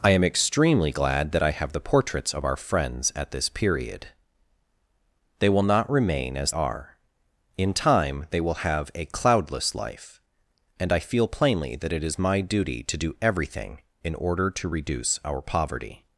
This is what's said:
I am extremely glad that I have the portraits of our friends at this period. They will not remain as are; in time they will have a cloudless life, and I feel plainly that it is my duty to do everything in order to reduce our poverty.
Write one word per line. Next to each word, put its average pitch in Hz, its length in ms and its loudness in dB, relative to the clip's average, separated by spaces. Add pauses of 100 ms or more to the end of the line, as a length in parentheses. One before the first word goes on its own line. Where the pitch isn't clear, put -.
I 101 80 8
am 92 120 8
extremely 110 680 4
glad 71 400 0
that 78 120 2
I 76 80 4
have 73 220 -6
the - 140 -6
portraits - 460 0
of 69 140 -6
our 67 100 0
friends 64 580 -2
at - 180 -6
this - 180 -4
period. 73 580 -2 (1300)
They 101 100 4
will 98 140 4
not 104 260 2
remain 73 480 0
as 69 140 -2
are; 69 460 -4 (640)
in 95 160 0
time 76 560 2
they 87 100 0
will 82 240 -2
have 76 300 -2
a 85 100 -6
cloudless 78 720 0
life, - 480 -12 (580)
and 90 100 -2
I 87 100 2
feel 117 280 0
plainly 82 480 0
that 80 160 -4
it 80 100 -2
is 80 160 -4
my 95 220 2
duty 90 440 -2
to - 120 -6
do 80 240 -4
everything 76 640 -2 (200)
in 82 120 -4
order 87 380 0
to - 180 -6
reduce 73 520 -4
our 69 200 -6
poverty. 69 640 -4 (120)